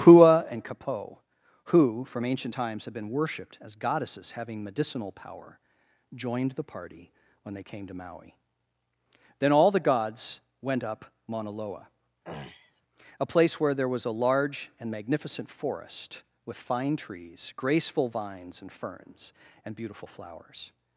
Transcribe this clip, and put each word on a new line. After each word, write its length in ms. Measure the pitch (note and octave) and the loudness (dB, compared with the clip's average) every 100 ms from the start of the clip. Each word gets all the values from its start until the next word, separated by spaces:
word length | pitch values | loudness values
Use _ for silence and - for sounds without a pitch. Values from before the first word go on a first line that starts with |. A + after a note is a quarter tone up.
Pua 460 | - E3+ E3 D#3+ - | 12 12 12 8 0
and 140 | A2+ | -10
Kapo, 560 | - B2 - A2+ G2 - _ _ _ _ | -10 -10 -8 -8 -8 -16 _ _ _ _
who 400 | - F3 C3+ A2 | 4 6 6 2
from 200 | C3+ B2 | -6 -4
ancient 300 | A#2+ B2+ A#2+ | -2 -2 -4
times 320 | A#2+ A#2+ G#2+ | -6 -6 -6
had 100 | A#2+ | -10
been 160 | A2+ G#2+ | -10 -6
worshipped 480 | C3 D#3 - F#2 - | -2 -2 -6 -14 -18
as 140 | A2 | -20
goddesses 560 | G#2+ B2 D3+ B2+ - - | -6 -4 -2 -4 -10 -12
having 320 | B2 A#2 A2 | -12 -10 -10
medicinal 480 | G2+ G2+ D3+ B2 G2+ | -8 -4 -4 -4 -10
power, 480 | - - F2 E2 - _ _ _ _ _ | -12 -16 -16 -18 -20 _ _ _ _ _
joined 380 | B2+ A#2+ A#2+ C3 | -8 -4 -2 -2
the 100 | C3 | -4
party 480 | D3+ G2+ E2+ - F2 _ _ _ | -10 -12 -14 -18 -20 _ _ _
when 120 | G#2 | -12
they 100 | G2 | -12
came 200 | F#2+ G#2+ F#2+ | -12 -14 -12
to 60 | |
Maui. 420 | F#2 F2+ E2+ E2 _ _ _ _ _ _ _ _ _ _ _ | -12 -14 -16 -20 _ _ _ _ _ _ _ _ _ _ _
Then 100 | C#3 | 4
all 220 | D3 F3+ | 6 6
the 80 | G3 | 4
gods 580 | D3+ B2+ A2 A#2 - - _ _ | 2 0 -2 -8 -12 -14 _ _
went 220 | B2+ C3 | -4 -4
up 220 | A2+ A2+ - _ - | -4 -10 -14 _ -10
Mauna 240 | A2+ G#2+ | -8 -8
Loa, 380 | G#2 G#2+ E2 - _ _ _ - D3+ C#3 - _ _ _ _ - - | -10 -10 -12 -18 _ _ _ -14 -14 -14 -20 _ _ _ _ -20 -10
a 60 | |
place 340 | C3+ E3+ E3 - | 0 2 2 2
where 140 | D3+ | -2
there 160 | C3+ C3 | 0 -2
was 160 | B2 | -2
a 60 | A#2+ | -4
large 600 | A2 B2 C3+ C#3+ C#3+ - _ | 0 2 2 0 -6 -16 _
and 120 | A#2 | -10
magnificent 580 | G#2+ G#2+ D3+ - - A2+ | -8 -4 -4 -4 -10 -12
forest 760 | - C#3+ F2 - - - - _ _ | -8 -6 -6 -10 -16 -16 -18 _ _
with 140 | - - | -14 -14
fine 360 | - B2 C#3 | -6 -2 -2
trees, 600 | D3+ - F2+ F2 E2 - - | -4 -6 -14 -14 -16 -16 -6
graceful 540 | C3 D#3+ - - B2+ | 0 0 0 -2 -2
vines 520 | A2+ G#2 F#2+ F2+ - | -4 -8 -10 -14 -16
and 120 | F#2+ | -18
ferns, 640 | - G#2 F2 - - - _ - _ | -12 -12 -12 -20 -18 -20 _ -20 _
and 120 | A2 G#2+ | -14 -10
beautiful 320 | A2+ G2+ - | -12 -12 -18
flowers. 640 | - F2 D#2+ - - - _ _ | -16 -16 -16 -18 -18 -18 _ _